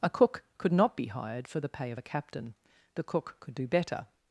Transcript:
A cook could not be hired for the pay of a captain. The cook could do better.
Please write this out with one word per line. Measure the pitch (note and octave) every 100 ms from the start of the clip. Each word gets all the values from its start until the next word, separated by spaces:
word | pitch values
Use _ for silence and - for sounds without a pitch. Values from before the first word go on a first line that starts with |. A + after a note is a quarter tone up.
A | F3
cook | - A#3+ - _ -
could | F#3
not | F3+ G#3+
be | - A#2
hired | G#2 A2 A#2+ B2+
for | D#3+
the | C#3+
pay | - B2+
of | A#2+
a |
captain. | - D3 - - A#2 - _ _ _
The | -
cook | - E3+ - -
could | -
do | C3 B2+
better. | F3 F3 A2+ - _ _